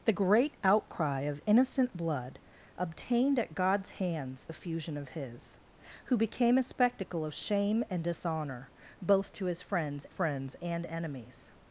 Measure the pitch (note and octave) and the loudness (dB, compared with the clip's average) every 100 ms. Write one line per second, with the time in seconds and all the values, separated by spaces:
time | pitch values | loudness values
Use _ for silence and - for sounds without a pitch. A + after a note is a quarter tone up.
0 | - G3 F#3 G#3+ C#4+ - F#3+ G#3+ - - | 2 2 4 4 4 0 2 2 0 -2
1 | D3+ C3+ C#3+ D3 - A3 C4 - B3 E3 | 0 0 -2 -4 4 6 6 2 0 0
2 | E3 C#3+ B2 - - - - - F3 - | -2 -2 -4 -14 -20 -20 -20 -4 -4 -4
3 | - A#3+ C4+ C4 - - F#3 G3+ F#3+ - | 0 2 4 2 0 0 2 2 -2 -4
4 | F#3 D#3+ C3 C3 - D#3+ F3 E3 D#3 D3 | -2 -2 -4 -8 -10 -10 -4 -4 -4 -6
5 | C#3 D#3+ C3 A#2+ - - - - - - | -6 -8 -8 -10 -16 -18 -20 -20 -20 -20
6 | - A#3 A3 - A#3+ B3 B3 - B3 - | -2 0 0 2 4 4 2 2 0 0
7 | F#3+ E3+ D#3 - - G3+ G3+ A3 A#3+ F3 | -6 -4 -4 -4 -2 0 2 0 0 -2
8 | E3 E3+ E3+ D#3+ D3 B2 C#3 - - - | -2 -2 -2 -2 -4 -6 -12 -20 -20 -8
9 | E3+ G3 F#3 - F#3 E3+ - F#3 D3+ C#3+ | 2 2 2 -4 -4 -4 -2 -2 -2 -4
10 | - - E3 C#3 C3+ - F3 E3+ E3 E3 | -8 -2 -2 0 -6 -6 -4 -4 -4 -4
11 | E3 C3+ A#2 - - - - | -4 -6 -10 -16 -18 -20 -20